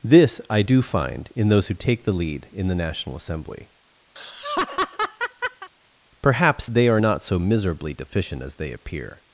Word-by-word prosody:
This 160 -1 +8
I 105 -1 +3
do 130 +6 +5
find 85 - -3
in 105 -1 +1
those 100 -2 +5
who 105 - -3
take 120 +5 -1
the 105 - +1
lead 80 -6 -5
in 95 -1 -4
the 90 - 0
National 85 -2 -4
Assembly. 80 -2 -10 2.5
Perhaps - - +4
they 120 +1 +4
are 110 -2 +5
not 110 0 +2
so 95 - -1
miserably 90 -6 -1
deficient 65 - -5
as 65 - -11
they 75 -4 -7
appear. - - -11
100 Hz, 155 wpm, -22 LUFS, 80-110 Hz, 2.5 s, This